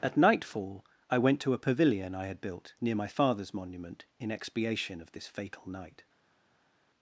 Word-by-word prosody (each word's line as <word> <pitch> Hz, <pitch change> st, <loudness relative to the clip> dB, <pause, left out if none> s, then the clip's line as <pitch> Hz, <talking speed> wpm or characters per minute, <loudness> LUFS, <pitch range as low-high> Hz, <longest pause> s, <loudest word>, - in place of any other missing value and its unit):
At -, -, -1 dB
nightfall 95 Hz, -2 st, +4 dB, 0.3 s
I 125 Hz, -, +4 dB
went 135 Hz, +3 st, +5 dB
to 135 Hz, -2 st, +2 dB
a 120 Hz, -, 0 dB
pavilion 120 Hz, -, +3 dB
I 95 Hz, 0 st, -5 dB
had 95 Hz, -2 st, -9 dB
built, 95 Hz, -5 st, -10 dB
near 115 Hz, -2 st, 0 dB
my 105 Hz, -1 st, -2 dB
father's 105 Hz, -5 st, +1 dB
monument, 90 Hz, -3 st, -10 dB
in 110 Hz, -, -5 dB
expiation 110 Hz, -4 st, -3 dB
of 80 Hz, -, -20 dB
this -, -, -12 dB
fatal 100 Hz, -2 st, -11 dB
night. 95 Hz, -3 st, -12 dB
100 Hz, 170 wpm, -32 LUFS, 95-120 Hz, 0.3 s, went